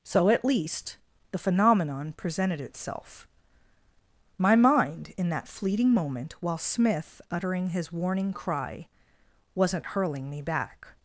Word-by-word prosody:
So, 195 0 +4
at 235 +2 +4
least, 235 - -1 0.3
the 185 - -3
phenomenon 180 -7 +3
presented 180 -1 -2
itself 135 - -9 1.1
my 195 +4 +7
mind 245 - +4
in 180 -2 0
that 155 - -4
fleeting 230 +5 +2
moment 145 - -2
while 170 -1 -2
Smith, 220 -3 0
uttering 185 +1 -2
his 170 -3 -4
warning 190 +3 -2
cry, - - -5 0.7
wasn't 185 -2 +1
hurling 150 -9 -3
me 145 0 -8
back. 160 +2 -4
185 Hz, 125 wpm, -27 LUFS, 160-195 Hz, 1.1 s, my